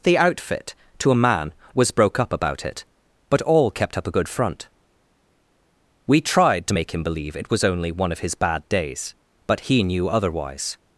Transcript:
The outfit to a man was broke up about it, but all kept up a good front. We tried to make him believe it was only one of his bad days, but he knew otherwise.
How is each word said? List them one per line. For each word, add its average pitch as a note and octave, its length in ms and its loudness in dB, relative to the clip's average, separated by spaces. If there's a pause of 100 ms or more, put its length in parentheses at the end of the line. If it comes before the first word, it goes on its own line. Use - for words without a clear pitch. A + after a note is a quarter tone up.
The F3 140 4
outfit - 580 -2 (240)
to - 120 2
a B2+ 40 4
man A2 380 2 (220)
was B2+ 160 2
broke G#2 280 2
up A#2+ 140 -2
about D2+ 320 -4
it, - 200 -10 (440)
but C3+ 120 2
all D3+ 300 4
kept - 260 -4
up F#2 100 -6
a G2 40 -6
good F2 200 0
front. - 400 -4 (1400)
We D3+ 140 4
tried B2 460 2
to G2+ 80 0
make E2 240 -2
him E2 80 -4
believe D2+ 340 -4
it - 140 -10
was A2+ 140 0
only F2 260 0
one F2 220 -2
of - 80 -6
his F2 140 -4
bad E2 340 -2
days, D#2 460 -4 (320)
but G#2 140 0
he B2+ 220 2
knew F2+ 260 0
otherwise. D#2+ 680 -4 (220)